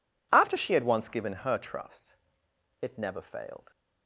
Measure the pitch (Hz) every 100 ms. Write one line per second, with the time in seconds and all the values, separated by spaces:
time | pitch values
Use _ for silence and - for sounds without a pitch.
0 | _ _ _ 262 415 - - 165 120 110
1 | - 117 104 95 135 110 - - - -
2 | _ _ _ _ _ _ _ _ 123 -
3 | 101 95 - - 55 - - _ _ _